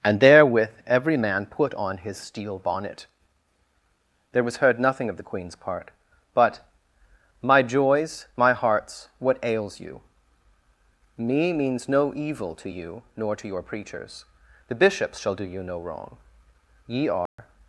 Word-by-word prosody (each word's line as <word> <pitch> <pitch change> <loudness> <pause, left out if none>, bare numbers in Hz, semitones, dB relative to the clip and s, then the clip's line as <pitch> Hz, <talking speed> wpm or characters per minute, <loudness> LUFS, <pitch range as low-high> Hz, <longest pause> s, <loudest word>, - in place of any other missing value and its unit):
And 105 0 +3
therewith 135 -5 +9 0.2
every 130 +6 +2
man 100 -3 -1
put 130 +7 -2
on 95 +1 -5
his 100 0 -11
steel 105 -3 -10
bonnet. 95 - -6 1.3
There 125 - +2
was 120 0 -5
heard 120 -1 +4
nothing 130 +1 +1
of - - -8
the - - -16
Queen's 90 -3 -10
part - - -9 0.4
but - - +3 0.8
"My 135 +2 +7
joys, 140 +5 +1
my 125 0 +5
hearts, 120 -4 -2
what 130 0 +1
ails 110 -5 -4
you? - - -16 1.2
Me 140 +10 0
means 130 -5 -3
no 140 +1 +2
evil 150 - -7
to 90 - -13
you 90 +4 -12
nor 105 -1 -3
to 110 - -13
your 90 -3 -7
preachers. 105 -3 -12 0.5
The - - -5
Bishops 195 +2 +2
shall 95 - -3
do 105 - -9
you 95 0 -10
no 90 -1 -9
wrong. 90 - -12 0.7
Ye 130 +6 -2
are 90 - -6
120 Hz, 150 wpm, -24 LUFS, 100-135 Hz, 1.3 s, therewith